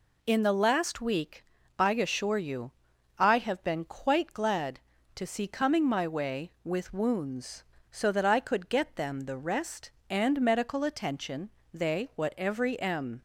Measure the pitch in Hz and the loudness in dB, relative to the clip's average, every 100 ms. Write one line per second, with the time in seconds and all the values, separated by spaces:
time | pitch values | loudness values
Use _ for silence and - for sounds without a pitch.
0 | _ _ - 220 208 196 220 285 349 - | _ _ 0 4 4 4 4 4 0 -4
1 | 233 190 151 - _ _ _ - 190 226 | -2 0 -2 -10 _ _ _ 0 2 2
2 | 185 - 202 214 156 131 123 _ _ _ | 0 0 0 0 -2 -6 -6 _ _ _
3 | _ - 190 233 226 185 185 165 165 - | _ 2 4 4 2 -2 -2 -2 -4 -4
4 | - 302 330 - 214 190 139 131 _ _ | 2 2 2 -2 0 0 -2 -6 _ _
5 | _ - 185 - 202 - 262 330 294 208 | _ -10 -8 -6 -6 0 2 4 4 2
6 | 170 156 143 135 165 _ 165 180 180 190 | 0 0 -2 -4 -8 _ -4 -4 -4 -2
7 | 233 220 139 127 - - _ - _ - | 0 0 -2 -6 -10 -16 _ -20 _ -2
8 | 214 196 196 226 - 220 - 254 302 - | 0 2 4 2 2 -4 0 -2 -2 -4
9 | 143 139 135 131 156 220 339 - - _ | -4 -4 -6 -6 -2 -4 -4 -12 -18 _
10 | _ 196 233 285 240 226 240 277 294 294 | _ 0 2 2 4 2 0 -2 -4 -2
11 | 170 143 - 139 202 _ _ 165 165 160 | -6 -4 -6 -8 -10 _ _ -4 -2 0
12 | 262 - 156 - 185 214 247 247 190 165 | -4 -4 -4 -2 -4 0 -2 0 -2 -2
13 | 131 117 | -4 -6